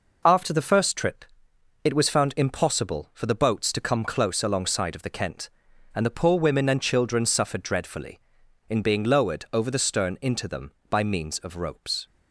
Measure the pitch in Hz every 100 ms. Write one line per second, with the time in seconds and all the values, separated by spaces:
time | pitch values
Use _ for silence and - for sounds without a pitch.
0 | _ _ 165 180 - 160 - 196 180 -
1 | 95 - - - _ _ _ _ 151 139
2 | - 151 139 143 139 - 160 - 104 76
3 | - - 113 113 135 104 - - - 117
4 | 107 - 107 - 107 98 90 - 90 85
5 | 87 - 92 - - _ _ - - 107
6 | 113 - 170 180 156 139 139 135 - 131
7 | 120 117 117 - 104 92 - 92 - 82
8 | 65 - _ _ - _ _ 110 107 104
9 | 107 143 104 76 - 113 117 131 - 110
10 | 92 101 135 120 95 69 69 _ _ 107
11 | 107 95 78 - 92 87 85 - - -
12 | - _ _